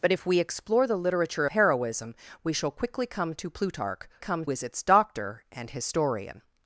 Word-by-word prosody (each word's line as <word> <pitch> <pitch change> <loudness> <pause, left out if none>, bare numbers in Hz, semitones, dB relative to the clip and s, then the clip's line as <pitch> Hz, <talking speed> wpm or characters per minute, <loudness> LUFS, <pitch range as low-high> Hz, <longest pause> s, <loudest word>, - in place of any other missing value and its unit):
But 180 - +4
if 185 - +1
we 180 -1 +4
explore 225 +8 +2
the 225 - +1
literature 175 -4 0
Heroism 120 - +2 0.3
we 165 - -1
shall 150 -1 0
quickly 245 - -4
come 175 -8 -4
to 180 - -8
Plutarch, 155 - -5
come 170 -4 -4
is 130 -2 -3
its 120 - -5
Doctor 190 - +4
and 120 -1 -11
historian. 125 -4 -2
170 Hz, 170 wpm, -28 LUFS, 125-195 Hz, 0.3 s, But